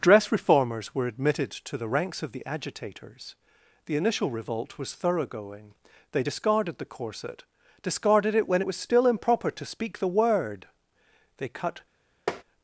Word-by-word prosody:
Dress 210 +3 +8
reformers 120 - +3
were 130 -2 0
admitted 135 +4 0
to 140 - -7
the 115 -3 -6
ranks 155 +9 -1
of 155 - -5
the - - -10
agitators. - - -9 0.5
The 155 - -3
initial 195 0 +1
revolt 115 +2 -6
was 135 - -6
thoroughgoing. 105 - -3 0.4
They - - +1
discarded 215 0 0
the - - -8
corset, - - -10 0.4
discarded 215 0 +3
it 220 -1 +3
when 180 0 +3
it 190 - -1
was 190 -2 -3
still 245 +6 +4
improper 235 0 +3
to - - -10
speak 225 -1 -7
the 190 - 0
word! 185 - +2 0.7
They - - -5
cut - - -6
180 Hz, 150 wpm, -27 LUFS, -, 0.7 s, Dress